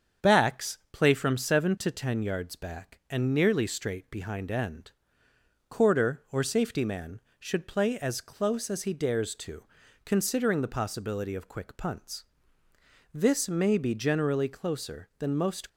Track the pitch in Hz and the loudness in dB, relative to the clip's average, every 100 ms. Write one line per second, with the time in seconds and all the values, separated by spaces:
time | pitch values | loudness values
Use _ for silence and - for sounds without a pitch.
0 | _ _ 196 202 117 - - - _ - | _ _ 6 6 6 0 -10 -10 _ 4
1 | 147 135 139 127 - 151 175 196 131 - | 4 6 2 0 2 2 2 0 -2 -4
2 | 131 113 104 95 87 - 90 85 90 - | -2 -2 -2 -4 -6 -10 -10 -12 -14 -20
3 | _ 131 127 139 185 190 107 - 107 95 | _ -2 0 4 4 2 -2 -4 -6 -8
4 | _ 110 95 101 92 113 104 78 - _ | _ -10 -6 -6 -4 -4 -4 -8 -18 _
5 | _ _ _ _ _ _ _ - 220 151 | _ _ _ _ _ _ _ 2 4 4
6 | 113 147 _ 135 135 226 226 - 113 95 | 2 0 _ -4 0 0 0 -2 -2 -4
7 | 80 101 _ _ - 180 - 202 208 247 | -8 -14 _ _ -6 -4 -2 0 0 0
8 | 135 123 - - 202 233 - 190 196 156 | -4 -6 -12 -4 -2 -2 -4 -4 -4 -2
9 | 139 117 107 - - 78 _ _ - _ | 0 0 -2 -6 -12 -12 _ _ -20 _
10 | - 202 190 254 240 170 127 127 107 - | 0 0 2 0 2 0 0 -2 -4 -4
11 | 101 101 98 95 - - - - 180 - | -4 -4 -2 -6 -8 -12 -12 -6 -6 -6
12 | - - _ _ _ _ _ _ _ _ | -10 -14 _ _ _ _ _ _ _ _
13 | _ 147 214 277 - 170 196 208 127 110 | _ 0 2 2 0 2 4 2 0 0
14 | 135 151 147 139 135 - 180 147 - 73 | 0 2 2 0 -2 -2 -4 -4 -6 -12
15 | - _ 143 143 185 190 - | -16 _ -4 0 -2 -4 -14